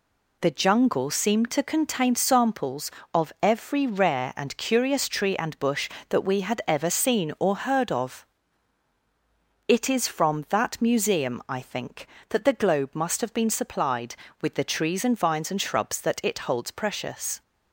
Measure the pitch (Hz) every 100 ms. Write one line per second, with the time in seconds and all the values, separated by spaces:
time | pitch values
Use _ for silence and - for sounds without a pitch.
0 | _ _ _ _ 175 - 190 220 254 135
1 | 131 - 214 214 233 - 269 320 302 -
2 | 254 240 - 254 233 - 139 139 - -
3 | - 170 156 - 190 226 - 285 269 196
4 | 185 131 127 - 139 - - 226 262 277
5 | - - 196 185 160 - 139 143 - -
6 | - - - 196 185 233 - 151 165 -
7 | 269 233 156 - 185 196 262 269 247 135
8 | 127 - _ _ _ _ _ _ _ _
9 | _ _ _ _ _ _ - 233 - 262
10 | - - 160 151 147 202 240 - 233 240
11 | 214 180 127 120 - 131 - 127 120 -
12 | - - - 220 - 240 202 147 135 156
13 | 165 - 226 - 226 - 247 - 147 120
14 | 120 - - _ 156 - 139 - 160 185
15 | 247 233 165 156 160 196 - - - -
16 | 165 - 202 - - 123 - - 208 -
17 | 143 135 - - _ _ _